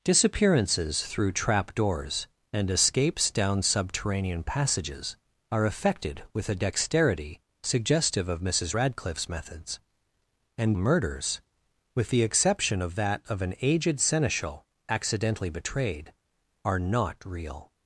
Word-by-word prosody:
Disappearances 175 - +4
through 100 -3 -1
trap 100 -4 0
doors, 90 - -1 0.2
and 100 -2 -1
escapes 130 - +4
down 100 0 0
subterranean 95 -2 0
passages 80 - -2 0.4
are 110 -1 +1
effected 185 - -1
with 110 0 -5
a 110 - 0
dexterity 95 - +1 0.2
suggestive 125 - +2
of 85 -2 -4
Missus 90 -1 0
Radcliffe's 125 +2 -2
methods; 80 +1 -9 0.8
and 110 -2 +1
murders, 90 - 0 0.5
with 115 -4 0
the 125 -2 +4
exception 115 - +3
of 90 -1 -4
that 105 0 -2
of 105 -4 -5
an 95 0 -4
aged 155 +2 +2
seneschal 155 -2 +1 0.2
accidentally 110 -5 -1
betrayed, 85 - -5 0.5
are 95 -1 0
not 95 0 -2
real. 85 -5 -11
105 Hz, 120 wpm, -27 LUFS, 90-130 Hz, 0.8 s, Disappearances